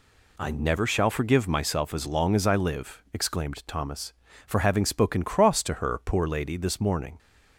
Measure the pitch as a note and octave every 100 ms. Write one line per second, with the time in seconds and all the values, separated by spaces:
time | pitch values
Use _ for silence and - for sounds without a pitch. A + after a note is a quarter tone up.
0 | _ _ _ - D2+ D2+ D#2 E2 A2+ -
1 | G#2 - A2+ C3 G2 D2 C#2 D#2+ D2+ D#2+
2 | D2 D#2 E2+ G#2 G2 G2 F2+ C2 - -
3 | _ - - F2+ D2 C#2 - E2 C#2 D2
4 | - _ _ - - - G2+ G2+ G2 -
5 | G#2 F#2 E2 - G#3+ - - E2 C2+ A#1+
6 | - F#2+ D#2+ D2+ D2 F2 F2+ - G2+ F2
7 | B1+ E2 _ _ _